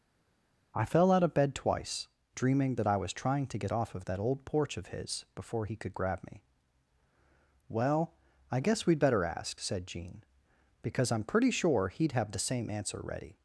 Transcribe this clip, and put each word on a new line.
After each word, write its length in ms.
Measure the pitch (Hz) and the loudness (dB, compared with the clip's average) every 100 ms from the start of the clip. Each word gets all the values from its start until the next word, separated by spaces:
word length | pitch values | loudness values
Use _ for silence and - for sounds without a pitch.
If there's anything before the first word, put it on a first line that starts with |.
| _ _ _ _ _ _ _ | _ _ _ _ _ _ _
I 100 | - | -4
fell 260 | 117 160 185 | 2 4 6
out 120 | 185 | 6
of 100 | 170 | 4
bed 220 | 143 143 | 4 2
twice, 540 | - 107 95 - - - _ _ | 0 0 0 -4 -10 -12 _ _
dreaming 400 | - 127 135 135 | -2 2 4 2
that 120 | 120 107 | 2 2
I 100 | 101 | 2
was 160 | 92 | 0
trying 340 | - 131 143 135 | -2 0 0 -2
to 100 | 107 | -4
get 140 | 98 | -2
off 240 | 107 113 | -2 -2
of 100 | 95 | -6
that 140 | 92 92 | -6 -2
old 260 | 110 139 | -2 -2
porch 320 | - 151 147 - | -2 -2 0 -4
of 100 | 107 | -8
his 380 | 98 - - - | -10 -8 -10 -10
before 300 | - - 113 | -16 -6 -4
he 120 | 104 110 | -4 -6
could 160 | 95 | -8
grab 280 | - 92 92 - | -2 -2 -2 -8
me." 120 | - _ _ _ _ _ _ _ _ _ _ _ _ _ | -18 _ _ _ _ _ _ _ _ _ _ _ _ _
"Well, 460 | 110 131 156 165 _ _ _ _ | -2 2 2 -2 _ _ _ _
I 80 | 127 | -2
guess 280 | 190 220 - | 0 0 2
we'd 120 | 156 | 4
better 240 | 143 110 | 4 4
ask," 380 | 85 - - - | 2 -4 -8 -8
said 280 | - 98 92 | -6 -6 -6
Jean, 360 | 87 90 101 _ _ _ _ _ _ | -10 -12 -14 _ _ _ _ _ _
"because 300 | 117 - 123 | -4 -2 0
I'm 140 | 113 | 0
pretty 260 | 104 214 254 | 2 2 4
sure 380 | - 180 120 98 | 2 2 4 2
he'd 240 | - 160 | 0 0
have 180 | 127 104 | 0 -2
the 80 | 101 | -4
same 320 | - 127 107 | -4 -2 -4
answer 300 | 104 101 - | -6 -6 -8
ready." 340 | - 82 - - | -8 -8 -10 -16